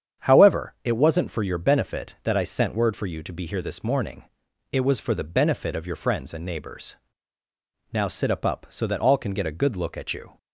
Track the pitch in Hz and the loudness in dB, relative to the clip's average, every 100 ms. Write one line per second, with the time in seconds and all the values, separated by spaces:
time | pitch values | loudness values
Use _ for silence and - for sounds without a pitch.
0 | _ _ - 135 196 92 60 _ 120 117 | _ _ 6 10 10 6 -6 _ -2 2
1 | 151 170 135 - 98 87 87 143 - 71 | 4 4 -2 -2 -2 0 2 2 0 -6
2 | - - - 98 90 - 107 98 117 104 | -10 -8 -2 0 0 0 0 2 0 0
3 | 98 80 80 87 82 98 85 - 110 135 | -6 -6 -8 -8 -6 -4 -4 -4 -2 -2
4 | 82 - - _ _ _ _ 135 131 135 | -4 -8 -20 _ _ _ _ 0 0 0
5 | - 90 78 104 156 135 85 78 85 82 | 0 -2 0 0 2 0 -4 -4 -6 -4
6 | 123 92 67 78 87 82 67 - - - | -2 -4 -6 -8 -6 -6 -8 -12 -14 -16
7 | _ _ _ _ _ _ _ _ _ 107 | _ _ _ _ _ _ _ _ _ -2
8 | 101 - 123 98 98 71 - - 107 95 | -2 -2 -2 0 -2 -4 -8 -6 -2 0
9 | 120 135 101 98 82 80 139 95 82 78 | 2 2 0 -2 -4 -2 -2 -2 -6 -6
10 | 73 69 50 - _ | -8 -10 -12 -20 _